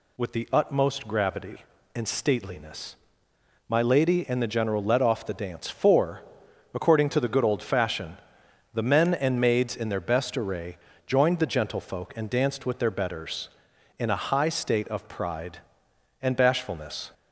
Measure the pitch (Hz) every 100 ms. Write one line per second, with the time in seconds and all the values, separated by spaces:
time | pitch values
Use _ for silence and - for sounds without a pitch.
0 | _ - 120 117 117 135 - 139 139 -
1 | 110 107 98 95 95 - - _ _ 120
2 | 110 - - 123 95 87 76 - - -
3 | _ _ _ _ _ _ _ 113 120 135
4 | 160 180 - 127 113 113 113 107 101 123
5 | 123 113 - 101 98 82 - - 202 160
6 | 85 92 - - - _ _ 120 - 151
7 | 147 160 120 131 117 104 - 131 113 -
8 | 85 85 _ _ _ _ _ 113 117 147
9 | 135 - 131 123 123 120 123 - 110 98
10 | 87 127 - 135 101 90 85 - - -
11 | - 131 156 170 156 127 107 101 - 90
12 | 90 - 110 123 135 - 127 120 117 95
13 | 90 85 82 - - _ _ _ _ -
14 | 117 98 - 139 160 - - 110 104 107
15 | - - 90 82 87 - _ _ _ _
16 | _ _ 131 127 127 127 - 82 76 -
17 | - _ _